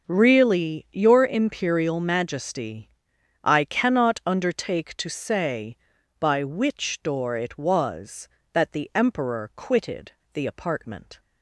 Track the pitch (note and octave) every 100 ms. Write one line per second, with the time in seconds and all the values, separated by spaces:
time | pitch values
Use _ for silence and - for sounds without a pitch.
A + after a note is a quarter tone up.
0 | - F#3 A#3+ C4 B3+ F3+ E3 D#3 _ F#3
1 | G#3+ B3 C4 A3 A3 - F3+ E3+ E3 E3
2 | F3 F3+ E3+ C#3 - - A2+ A2 G#2+ _
3 | _ _ _ _ - D3+ D3 - B3 B3+
4 | A#3 A3+ - F#3 F3+ - - E3+ D#3 -
5 | F3 - - G#3 D#3+ A#2+ G#2+ - _ _
6 | _ _ D#3 C#3+ C#3 E3 C#4 - - -
7 | D#3+ C#3 B2 A#2 A#2+ - D3 F#3 B2+ E2
8 | G2+ - - _ _ E3 D#3 D3+ - -
9 | B3 - C3 A#2 G#2+ - - B3 - -
10 | - _ _ D3+ C3 - F3 D#3 - G2
11 | - - _ _